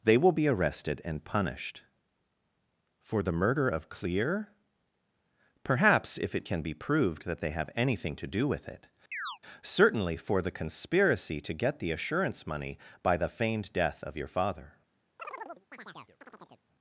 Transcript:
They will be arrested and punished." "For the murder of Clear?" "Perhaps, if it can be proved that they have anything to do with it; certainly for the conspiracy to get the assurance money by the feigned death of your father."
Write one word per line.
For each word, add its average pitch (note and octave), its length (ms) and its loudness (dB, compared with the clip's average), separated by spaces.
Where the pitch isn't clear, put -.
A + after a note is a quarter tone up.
They A2 140 8
will F3 140 8
be D#3 160 2
arrested D#2+ 580 2
and D#2+ 180 -4
punished." - 600 -2
"For G#2+ 220 -2
the F2+ 100 0
murder A#2+ 380 2
of D#2+ 200 -2
Clear?" B2 600 -2
"Perhaps, D3 540 4
if - 160 -2
it - 140 -4
can E2+ 160 0
be D#2 120 -4
proved A2+ 520 0
that E2+ 160 -4
they D#2+ 80 0
have D#2 260 -4
anything A#2 400 -2
to D2 120 -10
do G#2 200 -2
with F2 220 -4
it; - 180 -16
certainly G2+ 560 2
for F#2+ 240 0
the F2+ 80 -2
conspiracy G#2+ 920 0
to E2 140 -6
get B2 240 -2
the E2+ 140 -4
assurance D3+ 540 -4
money C#2+ 320 -6
by F2+ 140 4
the E2 140 -2
feigned A2 420 -2
death D#2+ 320 0
of D2 120 -10
your C#2+ 120 -6
father." F2 480 -4